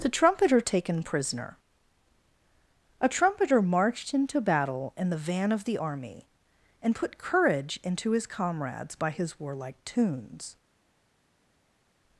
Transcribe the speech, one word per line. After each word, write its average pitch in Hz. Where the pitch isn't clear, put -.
THE 269
TRUMPETER 320
TAKEN 175
PRISONER -
A 254
Trumpeter 359
marched 190
into 277
battle 139
in 180
the 156
van 185
of 214
the 226
army 139
and 226
put -
courage 175
into 180
his 226
comrades 156
by 156
his 165
warlike 135
tunes. 160